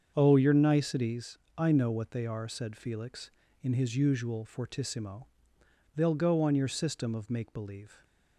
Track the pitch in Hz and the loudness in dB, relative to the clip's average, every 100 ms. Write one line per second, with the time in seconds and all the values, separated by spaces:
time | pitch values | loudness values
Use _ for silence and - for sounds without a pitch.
0 | _ - 143 139 135 147 151 147 135 139 | _ 4 6 8 8 6 6 4 0 -4
1 | 117 120 - - _ - 165 147 120 113 | -4 -4 -12 -20 _ -2 2 4 2 -2
2 | 113 123 117 110 113 - 113 101 123 110 | -6 -6 -6 -6 -10 -8 -10 -8 -10 -8
3 | 110 - - _ _ _ 131 127 127 120 | -10 -16 -20 _ _ _ -2 0 0 0
4 | 143 131 117 113 110 - 120 - 127 120 | 0 0 -4 -8 -10 -10 -8 -8 -8 -8
5 | 104 98 135 _ _ _ _ _ _ 147 | -10 -12 -18 _ _ _ _ _ _ -2
6 | 165 151 170 165 151 143 131 - 160 - | 0 2 2 2 2 2 0 -4 -6 -4
7 | 117 113 104 120 110 117 101 98 104 - | -6 -6 -6 -6 -6 -10 -10 -12 -18 -20
8 | _ _ _ | _ _ _